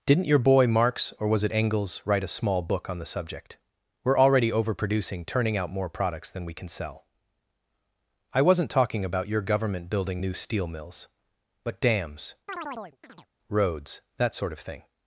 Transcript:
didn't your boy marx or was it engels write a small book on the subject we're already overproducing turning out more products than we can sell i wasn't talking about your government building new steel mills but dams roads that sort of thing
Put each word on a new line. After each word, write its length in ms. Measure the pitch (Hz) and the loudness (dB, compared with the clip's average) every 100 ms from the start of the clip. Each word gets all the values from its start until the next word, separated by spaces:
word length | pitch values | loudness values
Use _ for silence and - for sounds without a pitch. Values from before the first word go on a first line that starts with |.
| - | 4
didn't 180 | 151 | 2
your 140 | - 147 | 4 4
boy 260 | 123 135 | 6 6
marx 480 | 123 113 120 - - - | 6 4 2 0 -6 -2
or 80 | 107 | 0
was 160 | 110 | 2
it 100 | 104 | 2
engels 500 | 110 110 107 101 - | 2 2 0 -2 -4
write 180 | - 101 | 0 0
a 40 | 92 | 2
small 340 | - 110 92 | 0 0 -2
book 280 | 87 95 - | 0 -4 -2
on 100 | 90 | -6
the 60 | |
subject 520 | 82 - 82 76 _ - _ _ _ _ | -4 -4 -6 -12 _ -20 _ _ _ _
we're 140 | 127 135 | 0 4
already 300 | 135 135 117 | 6 4 2
overproducing 760 | 104 110 101 104 107 - 90 | 0 -2 -2 -2 0 -2 -6
turning 320 | 85 127 113 104 | -4 -2 0 -2
out 160 | 87 | -4
more 160 | 98 90 | -4 -6
products 420 | - 95 80 - | -2 -4 -2 -8
than 140 | 92 | -6
we 80 | 85 | -8
can 160 | 82 90 | -8 -6
sell 360 | - 78 71 _ _ _ _ _ _ _ _ _ _ _ _ _ | -6 -6 -10 _ _ _ _ _ _ _ _ _ _ _ _ _
i 80 | 131 | 2
wasn't 300 | 151 175 135 | 4 4 2
talking 320 | 139 123 107 | 2 2 0
about 240 | 95 92 92 | -2 -2 -2
your 140 | 107 | -2
government 480 | 98 104 107 95 87 | 0 0 0 -4 -2
building 340 | 101 92 90 | -2 -2 -2
new 140 | 95 | -2
steel 340 | 90 - 104 87 | -4 -2 -2 -4
mills 400 | 80 80 - - _ _ _ _ _ | -6 -8 -8 -8 _ _ _ _ _
but 160 | 117 107 | -10 -2
dams 540 | 123 110 80 76 - - - 359 294 240 190 _ 226 175 - _ _ | 0 0 -2 -6 -8 -8 -14 -12 -10 -12 -14 _ -20 -20 -20 _ _
roads 520 | 104 98 78 71 - _ _ | 0 0 -2 -8 -10 _ _
that 180 | 120 | -2
sort 180 | - 95 | -2 -4
of 60 | 78 | -8
thing 240 | - 73 _ _ | -12 -14 _ _